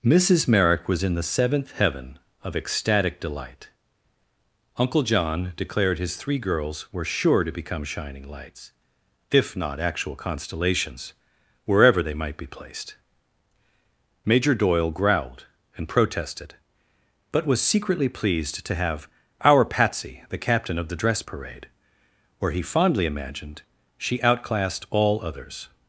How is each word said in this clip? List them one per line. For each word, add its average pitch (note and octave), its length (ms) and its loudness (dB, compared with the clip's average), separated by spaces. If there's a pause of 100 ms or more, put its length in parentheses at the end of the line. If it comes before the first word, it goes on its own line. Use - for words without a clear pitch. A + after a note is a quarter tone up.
Missus E3+ 440 6
Merrick F2+ 400 4
was F2+ 160 0
in F#2+ 100 0
the E2+ 80 -2
seventh B2+ 520 -2
heaven C#2 440 -2 (260)
of E2+ 120 -8
ecstatic F2+ 640 0
delight; C2+ 500 -10 (1080)
Uncle B2+ 260 2
John F2+ 520 0
declared F#2+ 440 0
his F2+ 160 -4
three C#3+ 240 -4
girls D#2 520 -4
were F2 140 -6
sure C3 380 2
to D#2+ 80 -2
become E2 320 -8
shining C#2 440 -10
lights, C#2 440 -16 (580)
if - 260 4
not D2 240 -4
actual D#2+ 360 -4
constellations, E2 1000 -4 (520)
wherever G#2 360 6
they D#2 140 -4
might D2+ 200 -6
be C#2 120 -12
placed; - 480 -16 (1300)
Major B2+ 300 4
Doyle E2+ 340 2
growled E2 560 0 (320)
and D#2+ 100 -6
protested; - 680 -2 (760)
but D#3+ 140 0
was C3 160 2
secretly F3 480 0
pleased E2 560 -4
to - 80 -4
have D#2+ 340 -4 (360)
"our C#3+ 200 6
Patsy - 680 -2
the - 140 -8
captain G#2+ 360 -2
of E2+ 80 -4
the E2+ 80 -6
dress G#2+ 260 0
parade," C2 480 -14 (720)
where F2+ 140 -2
he E2+ 100 -2
fondly D#3 420 2
imagined D2 560 -6 (380)
she - 240 -4
outclassed A2 680 0
all G#2+ 320 2
others. C2+ 460 -10 (200)